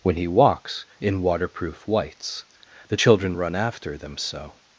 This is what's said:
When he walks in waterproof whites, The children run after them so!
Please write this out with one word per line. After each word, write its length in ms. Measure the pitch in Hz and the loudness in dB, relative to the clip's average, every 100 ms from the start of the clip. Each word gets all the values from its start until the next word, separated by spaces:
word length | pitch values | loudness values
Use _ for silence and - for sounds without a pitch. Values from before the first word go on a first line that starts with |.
When 120 | 95 | 2
he 120 | 85 85 | 0 2
walks 580 | 92 135 82 - - - _ | 4 4 4 -8 -14 -14 _
in 220 | 104 98 | -2 0
waterproof 680 | 90 85 87 - 85 76 - | 0 0 -4 -4 -8 -8 -2
whites, 580 | 107 76 - - - - _ - - - | -2 -2 -10 -12 -12 -16 _ -20 -20 -6
The 80 | |
children 440 | 104 135 104 95 87 | 2 6 6 4 -2
run 180 | 85 | -2
after 420 | 90 117 - 80 73 | -2 -4 -6 -10 -10
them 200 | 73 69 | -12 -10
so! 380 | - 73 76 - _ | -10 -10 -14 -18 _